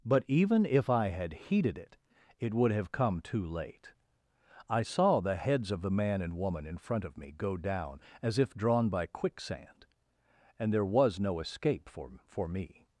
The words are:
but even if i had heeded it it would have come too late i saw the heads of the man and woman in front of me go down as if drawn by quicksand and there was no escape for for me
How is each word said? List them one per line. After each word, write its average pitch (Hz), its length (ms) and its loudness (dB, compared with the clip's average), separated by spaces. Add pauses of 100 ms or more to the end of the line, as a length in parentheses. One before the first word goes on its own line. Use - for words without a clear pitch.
but 123 240 4
even 202 380 4
if 131 240 2
i 117 200 4
had 85 240 -4
heeded 170 440 0
it - 180 -16 (440)
it 113 160 -4
would 120 160 4
have 104 200 -2
come 101 300 0
too 104 240 -4
late 80 480 -8 (720)
i 113 140 0
saw 175 400 4
the 95 140 0
heads 120 360 0
of 92 120 -2
the 95 80 -2
man 101 300 2
and 85 160 -6
woman 87 280 -4
in 85 140 -10
front 110 260 -4
of 76 120 -12
me 71 140 -12
go 95 240 -4
down 85 440 -6 (220)
as 113 180 0
if 135 160 2
drawn 117 340 2
by 90 160 -2
quicksand - 800 -8 (720)
and 110 160 0
there 104 120 2
was 104 340 2
no 95 200 -2
escape - 480 -4
for 64 260 -12 (120)
for 92 220 -6
me 90 400 -8 (140)